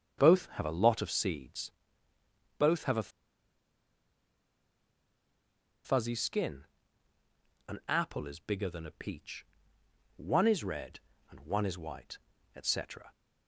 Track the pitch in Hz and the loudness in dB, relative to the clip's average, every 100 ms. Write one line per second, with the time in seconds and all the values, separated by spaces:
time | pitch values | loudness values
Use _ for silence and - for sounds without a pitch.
0 | _ - 143 185 - - 78 82 113 110 | _ 6 8 8 2 -4 -4 4 4 4
1 | 98 - 98 76 64 - - _ _ _ | -4 -2 -2 -4 -8 -12 -12 _ _ _
2 | _ _ _ _ _ _ 147 170 - 110 | _ _ _ _ _ _ 4 4 0 -2
3 | - _ _ _ _ _ _ _ _ _ | -2 _ _ _ _ _ _ _ _ _
4 | _ _ _ _ _ _ _ _ _ _ | _ _ _ _ _ _ _ _ _ _
5 | _ _ _ _ _ _ _ _ - 131 | _ _ _ _ _ _ _ _ 0 0
6 | 113 117 - 208 143 71 - _ _ _ | 2 -4 -2 -2 -2 -6 -14 _ _ _
7 | _ _ _ _ _ _ - 101 - 156 | _ _ _ _ _ _ -12 -10 -2 -2
8 | 160 - 71 76 - 98 98 82 80 - | -2 -6 -6 -10 -4 -2 -2 -4 -10 -8
9 | - 85 - - - _ _ _ _ _ | -8 -8 -12 -16 -16 _ _ _ _ _
10 | _ - 80 143 220 190 101 76 65 - | _ -14 0 4 4 2 0 -4 -6 -14
11 | _ _ _ - 71 101 101 87 78 67 | _ _ _ -18 -2 0 0 -2 -8 -10
12 | - - _ _ _ - - - - - | -12 -16 _ _ _ -8 -4 -2 -4 -12
13 | - _ _ _ | -16 _ _ _